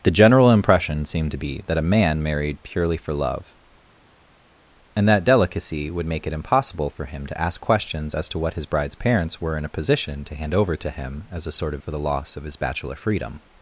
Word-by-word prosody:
The 95 - +5
general 120 +7 +9
impression 90 -9 +4
seemed 80 0 0
to 70 - -7
be 70 -1 -7
that 80 - -1
a 80 +2 0
man 80 -8 +3
married 75 -1 -3
purely 85 -1 -2
for 80 -2 -7
love, 70 -3 -4 1.4
and 105 -1 +3
that 105 -4 +5
delicacy 75 -1 +3
would 85 -1 -5
make 80 -1 -5
it 80 - -4
impossible 85 - 0
for - - -9
him 70 0 -11
to 80 - -7
ask 85 +2 -1
questions 80 -9 -1
as - - 0
to - - -5
what 80 0 -3
his 80 - -6
bride's 75 -1 -2
parents 105 -9 0
were 80 -2 -3
in 75 - -5
a 75 - -10
position 75 - -1
to 75 +1 -12
hand 75 +2 -6
over 95 -6 +2
to - - -7
him 70 +2 -10
as - - -5
a - - 0
sort 75 -1 -4
of 70 - -11
for 75 +3 -11
the 75 -1 -6
loss 70 0 -3
of 75 - -12
his 75 -1 -8
bachelor - - -5
freedom. - - -5
80 Hz, 225 wpm, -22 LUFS, 75-90 Hz, 1.4 s, general